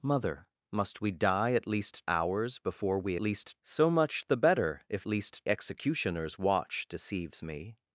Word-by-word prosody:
Mother! 140 -1 -1 0.2
Must 100 -1 -2
we 105 -1 0
die 100 +5 +3
at 120 - +2
least 105 -1 -3
hours 95 +9 0
before 95 -1 -1
we 95 -2 -2
least?" 105 -1 -3
"So 160 +2 +4
much 160 -3 +2
the - - +2
better - - +4
if - - -5
least 105 -1 -3
executioner's 95 - -1
watch 95 0 +1
deceives 85 -7 -6
me! 80 +9 -10
105 Hz, 150 wpm, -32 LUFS, 95-115 Hz, 0.2 s, So